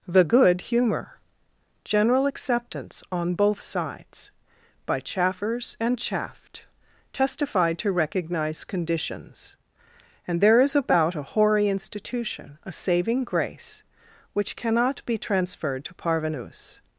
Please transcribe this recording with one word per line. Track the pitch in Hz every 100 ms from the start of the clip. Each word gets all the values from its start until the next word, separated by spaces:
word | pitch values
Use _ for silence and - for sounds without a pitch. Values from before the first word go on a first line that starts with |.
| -
The | 180
good | 156 240 208 180
humor | - 233 240 143 - - _ _ _ _ _ _
general | - 208 220 262 277
acceptance | - - 240 240 147 101 - -
on | 180 170
both | 175 208 208
sides, | - 185 156 - - - - _ _ _ _ _ -
by | 135
chaffers | - 190 180 185 208 240 - -
and | 226 247
chaffed, | - 180 101 - _ - - _ _ _ _
testified | - 262 - 285 196 165 170
to | 208
recognize | 175 151 190 160 170 156 156
conditions; | - 185 160 165 - 90 69 - - - _ _ _ - _ _ -
and | 170
there | 208 233
is | 277
about | 285 - 180 160
a | 175
hoary | 139 214 214 208 208
institution | 196 - 202 - 240 233 - - 143
a | 190
saving | - - 175 185 247
grace | 247 175 113 - - - _ _ - - _
which | 202 208
cannot | - 233 226 247 269
be | - 226
transferred | - 190 180 - 151 131
to | -
parvenus. | - 170 160 156 147 90 - - - _